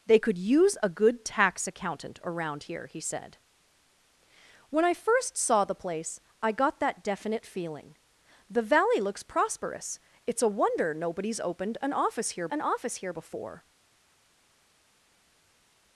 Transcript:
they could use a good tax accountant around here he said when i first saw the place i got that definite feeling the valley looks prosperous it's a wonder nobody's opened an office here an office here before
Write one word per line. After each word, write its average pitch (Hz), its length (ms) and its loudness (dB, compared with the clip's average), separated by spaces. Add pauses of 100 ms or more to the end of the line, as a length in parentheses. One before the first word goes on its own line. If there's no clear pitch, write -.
they 220 140 8
could 220 180 0
use 285 440 4
a 208 80 2
good 214 340 2
tax - 440 0
accountant - 560 -8
around 160 400 -4
here - 240 -10
he - 120 -12
said - 380 -8 (1300)
when 320 160 2
i 349 80 4
first 480 440 0
saw 214 260 4
the - 120 -2
place 165 440 -8 (220)
i 220 100 2
got 254 280 0
that 262 240 -2
definite 208 420 -4
feeling 160 520 -10 (520)
the 226 140 0
valley 339 360 4
looks 202 240 -4
prosperous - 760 -4 (260)
it's 240 160 -2
a 240 60 4
wonder 226 460 0
nobody's 170 460 -4
opened 190 420 -4
an 285 120 -2
office 285 380 -2
here 170 180 -6
an 294 120 -4
office 311 360 -4
here 185 160 -8
before - 540 -10 (2250)